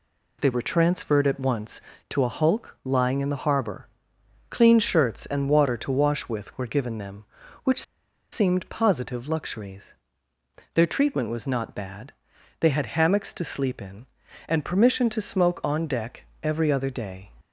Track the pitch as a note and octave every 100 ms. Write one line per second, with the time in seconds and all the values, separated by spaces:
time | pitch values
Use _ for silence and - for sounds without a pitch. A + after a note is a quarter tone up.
0 | _ _ _ _ C#3 B2 - F3 E3 F3+
1 | - D3 C#3 C3 C3 A2+ G#2+ - - -
2 | _ - B2 - D#3 G#3+ - - C3 C3
3 | B2+ C#3 C#3 C#3 D3 C#3+ A2 G2 - _
4 | _ _ _ _ _ - A#3 A#3 - E3+
5 | B2 - - C#3+ C#3 D3+ C#3 A#2+ - C3+
6 | D3 C#3+ - G#2+ G2+ - A#2+ D3 B2 A2+
7 | G2 G2+ - _ - - - C4 - _
8 | _ _ _ - F#3+ F3+ - - A3+ C3+
9 | B2 B2 C3+ D#3+ - - G2 F#2+ - _
10 | _ _ _ _ _ - _ - E3+ -
11 | C#4+ - A2 A#2 C#3 B2+ A2 - G2 G2+
12 | B2+ _ _ _ _ _ D#3+ C#3+ C#3 D#3+
13 | E3 G3+ - - E3+ - C3+ - G2 G2
14 | B2+ _ _ - - D#3+ - F#3 A#3+ -
15 | A#3+ G#3+ - F#3 F3 F3 D3+ D3+ D#3+ B2
16 | A2+ - - _ D3+ D#3 D#3 C#3 C3+ B2+
17 | G2+ F#2 G2 - _